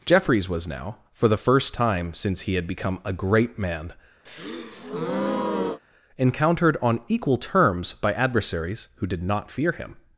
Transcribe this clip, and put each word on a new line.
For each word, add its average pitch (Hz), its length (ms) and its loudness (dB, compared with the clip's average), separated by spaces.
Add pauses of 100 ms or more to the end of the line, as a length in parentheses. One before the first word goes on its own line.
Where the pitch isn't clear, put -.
Jeffreys 127 440 4
was 85 180 -4
now, 69 300 -8 (140)
for - 160 2
the 107 100 6
first 127 380 2
time 90 400 0
since 95 280 -2
he 95 140 -2
had 87 120 -2
become 95 360 -4
a 98 100 -4
great 110 460 2
man, 85 340 -4 (2250)
encountered 156 640 2
on 117 260 0
equal 151 300 2
terms 101 560 2
by 104 200 0
adversaries 107 840 -2
who 101 100 -4
did 90 180 -4
not 101 260 -2
fear 160 220 -2
him. - 240 -12 (220)